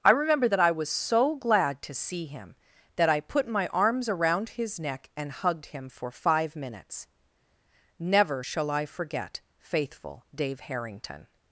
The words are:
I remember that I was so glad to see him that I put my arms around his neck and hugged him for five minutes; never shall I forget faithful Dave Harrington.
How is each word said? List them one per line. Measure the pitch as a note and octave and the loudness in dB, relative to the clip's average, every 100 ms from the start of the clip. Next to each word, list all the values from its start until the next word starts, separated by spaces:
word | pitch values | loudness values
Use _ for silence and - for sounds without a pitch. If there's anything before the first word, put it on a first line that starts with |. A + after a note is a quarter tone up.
I | F#3+ | 6
remember | B3+ D#4 D4+ A#3+ | 6 4 2 2
that | F#3+ | 4
I | E3+ | 4
was | D#3+ D3+ | 2 -2
so | - - A3+ C#4 | -4 2 4 4
glad | D4 A#3 G#3 C#3+ C#3 | 0 2 4 4 -2
to | - | -10
see | C#3 - F3+ | -10 -8 -8
him | D#3 C3+ F#2 - _ _ _ | -8 -10 -14 -20 _ _ _
that | - D#3+ | 2 4
I | D3+ | 2
put | - D4 A3+ | 0 -2 0
my | A3 F#3 | -2 0
arms | F3+ G#3 B3+ A3+ | 2 2 2 -2
around | F3 E3 F3 A3+ | 0 2 2 -2
his | - A3+ - | -6 -6 -4
neck | D#3 C3 - | -6 -6 -10
and | - D3 | -8 -8
hugged | - F#3 E3 - | -2 -2 -2 -8
him | C#3 C3 | -12 -12
for | - B2 | -10 -10
five | - E3+ D#3+ D#3+ | -2 2 2 0
minutes; | D3+ C3 G#2+ - - - _ _ _ _ _ _ _ _ _ | -4 -8 -10 -14 -16 -16 _ _ _ _ _ _ _ _ _
never | E3+ G3 E3+ C3+ | 2 4 4 0
shall | B2 E3 D3+ | -4 -2 -2
I | D3 | -2
forget | D3+ - D#3+ C3+ G2 - _ _ | -4 -6 -6 -6 -6 -12 _ _
faithful | - E3 C#3+ - D2 C#2+ _ | -2 -2 -2 -8 -14 -14 _
Dave | C#3 C#3 C3+ | -6 -4 -4
Harrington. | - B2+ A#2 G2+ - - C3 _ _ | -6 -6 -6 -12 -12 -14 -16 _ _